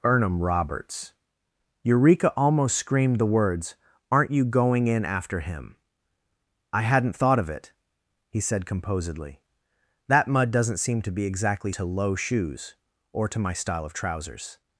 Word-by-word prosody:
"Burnham 115 -8 +2
Roberts!" 85 -3 -3 0.7
Eureka 140 +9 +6
almost 140 -2 +3
screamed 130 -3 +1
the 115 - +3
words, 105 -6 0 0.4
"aren't 140 +1 +4
you 140 -2 +2
going 120 0 +2
in 115 -2 +1
after 95 -1 -4
him!" 85 -3 -11 1.0
"I 110 - +1
hadn't 125 +2 +2
thought 130 0 +4
of 90 -9 -2
it," 75 - -13 0.6
he 110 - -4
said 100 -2 -2
composedly. 85 -7 -6 0.7
"That - - +6
mud 130 -3 +2
doesn't 120 -2 +1
seem 120 -3 -1
to 100 - -6
be 100 +2 -3
exactly 100 +1 -2
to 90 0 -5
low 95 +2 -2
shoes 95 - -4 0.4
or 110 -1 -2
to 110 - -6
my 90 -4 -2
style 85 -3 -4
of 75 - -13
trousers." 80 -2 -8
105 Hz, 150 wpm, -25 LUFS, 90-125 Hz, 1.0 s, Eureka